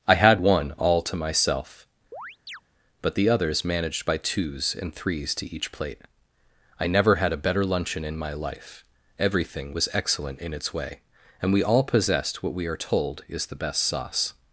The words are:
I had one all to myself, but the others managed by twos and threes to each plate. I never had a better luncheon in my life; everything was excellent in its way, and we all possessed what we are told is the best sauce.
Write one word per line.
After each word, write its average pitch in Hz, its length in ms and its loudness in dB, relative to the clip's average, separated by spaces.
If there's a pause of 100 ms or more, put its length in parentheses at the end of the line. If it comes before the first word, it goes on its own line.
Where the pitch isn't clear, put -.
I 95 80 8
had 95 260 8
one 87 380 4
all 85 260 4
to - 140 -6
myself, 78 680 -2 (1160)
but - 140 -2
the 98 140 4
others 98 360 2
managed 85 400 -2
by 80 120 0
twos 73 640 -4
and 85 160 -6
threes 78 420 -4
to - 180 -8
each - 160 -6
plate. - 300 -8 (800)
I 82 60 -2
never 98 300 4
had 85 160 0
a 73 60 -2
better 92 260 0
luncheon 90 400 -2
in 78 140 -6
my 76 140 -6
life; - 520 -10 (320)
everything 80 600 -2
was - 180 -2
excellent 73 480 -4
in 82 140 -6
its - 200 -8
way, 76 260 -8 (420)
and 95 100 2
we 98 100 6
all 120 220 4
possessed 95 580 0
what 76 120 -4
we 87 120 -4
are 82 120 -4
told 73 500 -2
is - 200 -6
the - 120 -14
best - 260 -4
sauce. - 500 -4 (160)